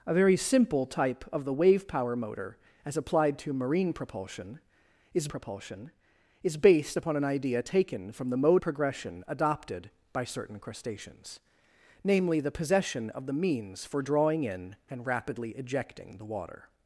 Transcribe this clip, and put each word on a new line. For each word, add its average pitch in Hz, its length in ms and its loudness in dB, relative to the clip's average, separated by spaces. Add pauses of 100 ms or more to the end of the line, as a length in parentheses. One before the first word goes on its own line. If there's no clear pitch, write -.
A 170 60 0
very 190 220 8
simple 165 520 4
type 131 440 0
of 143 140 -4
the 139 80 -2
wave 190 340 6
power 123 280 -2
motor 107 420 -6 (280)
as 143 120 -4
applied 151 420 2
to 147 140 -6
marine 151 400 0
propulsion 104 640 -10 (540)
is 156 140 0
propulsion 107 640 -10 (520)
is 156 140 -2
based 156 440 6
upon 156 200 -2
an 143 80 0
idea 131 380 0
taken 110 500 -2
from 127 180 -6
the 123 60 0
mode 170 260 6
progression 135 680 -4
adopted 139 600 -4 (240)
by 127 100 -2
certain 107 360 -10
crustaceans, - 800 -12 (640)
namely 185 380 2
the 143 120 -2
possession 147 580 0
of 131 160 -10
the 135 80 -4
means 127 500 -2
for 143 180 -2
drawing 147 420 2
in 92 320 -6 (140)
and 123 160 -10
rapidly 120 460 -4
ejecting 127 640 -8
the 104 100 -14
water. 104 440 -10 (160)